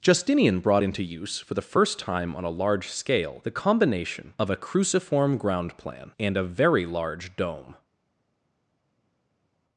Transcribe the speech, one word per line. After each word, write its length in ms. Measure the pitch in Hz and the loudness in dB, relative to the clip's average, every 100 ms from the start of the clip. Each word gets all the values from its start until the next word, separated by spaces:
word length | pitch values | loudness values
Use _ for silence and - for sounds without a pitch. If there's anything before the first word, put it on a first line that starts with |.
Justinian 600 | - 175 - 285 165 92 | 4 4 4 4 4 4
brought 220 | 104 101 | 4 4
into 220 | 98 98 | 2 -2
use 360 | 90 82 98 - | -8 -8 -10 -10
for 160 | - | -6
the 60 | 202 | -6
first 380 | - 185 208 - | 0 2 2 0
time 340 | - 90 85 80 | -4 -2 -2 -4
on 80 | |
a 40 | 87 | -6
large 380 | 85 101 101 - | -2 0 0 -2
scale 540 | - - 120 78 64 | -10 -2 0 0 -6
the 80 | 117 | -8
combination 800 | - 196 226 185 92 82 - - - | -2 0 4 2 2 -4 -10 -14 -6
of 100 | 101 | -2
a 60 | |
cruciform 840 | 95 - - 95 - - 143 139 131 | -2 -2 0 2 0 0 0 2 0
ground 400 | 104 90 87 - | 0 -2 -4 -8
plan 360 | - 62 67 - | -14 -14 -18 -4
and 160 | 104 95 | -2 0
a 60 | |
very 400 | 92 90 160 135 | -2 2 2 2
large 500 | 85 85 80 80 92 | 0 -4 -4 -6 -12
dome. 440 | 92 90 76 64 - _ _ _ _ _ _ _ _ _ _ _ _ _ _ _ _ _ _ _ | -6 -6 -6 -14 -20 _ _ _ _ _ _ _ _ _ _ _ _ _ _ _ _ _ _ _